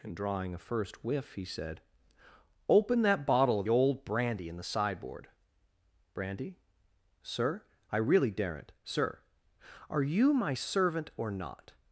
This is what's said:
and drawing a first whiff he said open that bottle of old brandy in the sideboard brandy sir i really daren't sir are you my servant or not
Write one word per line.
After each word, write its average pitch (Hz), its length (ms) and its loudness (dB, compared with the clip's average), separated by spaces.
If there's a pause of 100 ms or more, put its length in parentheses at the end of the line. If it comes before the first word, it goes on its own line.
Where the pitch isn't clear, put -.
and 104 120 -10
drawing 95 380 -2
a 85 40 -8
first - 460 -6
whiff 127 320 -4
he 95 100 -6
said 80 360 -8 (840)
open 220 360 6
that 190 220 2
bottle 127 340 4
of 98 80 -2
old 131 360 4
brandy 107 440 -2
in 85 80 -8
the 87 60 -8
sideboard 95 680 -4 (880)
brandy 101 440 -6 (640)
sir 147 420 -4 (260)
i 107 80 -2
really 131 320 4
daren't 92 420 -6 (120)
sir - 360 -4 (680)
are 147 140 -2
you 202 320 2
my 190 200 0
servant 165 600 -2
or 113 140 -4
not 87 440 -8 (180)